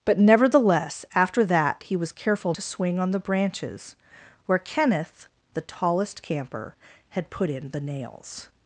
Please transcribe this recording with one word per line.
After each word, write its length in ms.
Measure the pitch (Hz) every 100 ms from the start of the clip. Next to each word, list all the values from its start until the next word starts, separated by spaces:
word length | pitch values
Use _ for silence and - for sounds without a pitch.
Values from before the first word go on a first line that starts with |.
But 120 | - 196
nevertheless, 880 | 202 220 262 285 220 165 156 - -
after 300 | 185 185 247
that 380 | 202 170 147 -
he 120 | -
was 160 | 185 165
careful 420 | - - 208 180
to 60 | 160
swing 380 | - - 180 180
on 120 | 185
the 80 | 190
branches 760 | 190 190 196 - 127 98 - - _ - - _ -
where 120 | 185
Kenneth 680 | - - 302 165 - _ - _ _
the 80 | 165
tallest 600 | 160 - 180 175 202 -
Camper 520 | - 151 131 113 107 _ - - _
had 200 | 196 165
put 180 | - 180
in 220 | 131 139
the 100 | 147
nails. 680 | 143 143 117 - - - - _